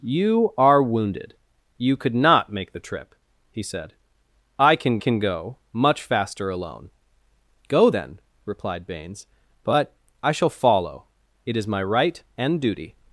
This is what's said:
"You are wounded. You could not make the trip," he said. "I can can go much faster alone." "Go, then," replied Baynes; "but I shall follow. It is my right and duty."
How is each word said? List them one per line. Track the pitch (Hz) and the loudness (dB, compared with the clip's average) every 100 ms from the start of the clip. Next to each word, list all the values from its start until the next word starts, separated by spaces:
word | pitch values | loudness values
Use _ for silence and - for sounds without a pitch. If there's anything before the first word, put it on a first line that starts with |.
"You | 113 151 208 226 226 - | -2 0 2 2 2 4
are | 135 143 | 6 6
wounded. | 127 113 104 87 - _ _ _ _ _ | 4 0 -2 -4 -12 _ _ _ _ _
You | 123 | -2
could | 135 131 | 0 0
not | 120 151 147 - | 2 4 4 2
make | 101 95 | -8 -8
the | - | -12
trip," | - 90 - _ _ _ _ | -10 -10 -12 _ _ _ _
he | - | -12
said. | 101 90 78 _ _ _ _ _ _ - | -10 -10 -12 _ _ _ _ _ _ 2
"I | 143 | 4
can | 160 135 113 | 4 0 0
can | 127 113 | 0 0
go | 101 87 92 127 _ | -2 -4 -10 -16 _
much | 113 143 151 | 0 0 0
faster | - 117 95 - 98 | -2 -2 -2 -6 -6
alone." | 92 85 57 - _ _ _ _ _ _ _ _ | -6 -8 -12 -20 _ _ _ _ _ _ _ _
"Go, | 147 233 | 4 4
then," | 110 67 92 _ _ | 2 -6 -16 _ _
replied | - 101 101 87 | -12 -8 -8 -8
Baynes; | 90 85 82 104 - _ _ _ | -10 -12 -12 -16 -20 _ _ _
"but | - 147 143 _ _ _ | -2 0 -2 _ _ _
I | 143 | -4
shall | 151 170 | 0 -2
follow. | - 123 101 82 69 _ _ _ _ | 2 4 4 0 -10 _ _ _ _
It | - | -6
is | 113 104 | -4 -4
my | 98 | -4
right | 95 113 160 - _ - | 0 0 0 -4 _ -6
and | 135 170 | -2 0
duty." | 123 90 78 _ _ | -2 -4 -10 _ _